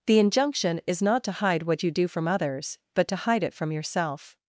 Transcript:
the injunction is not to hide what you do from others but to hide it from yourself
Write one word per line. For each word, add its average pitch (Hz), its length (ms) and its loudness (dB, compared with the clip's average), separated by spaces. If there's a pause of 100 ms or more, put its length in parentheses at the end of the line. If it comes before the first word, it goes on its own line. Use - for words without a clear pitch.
the 220 120 8
injunction 208 680 2
is 180 140 -2
not 214 240 2
to 202 60 -4
hide 175 320 -2
what 165 200 -2
you 175 80 2
do 175 160 0
from 165 200 -4
others 151 520 -4 (160)
but 180 140 2
to 190 60 -4
hide 226 280 0
it 151 100 -4
from 156 180 -4
yourself 156 640 -6 (200)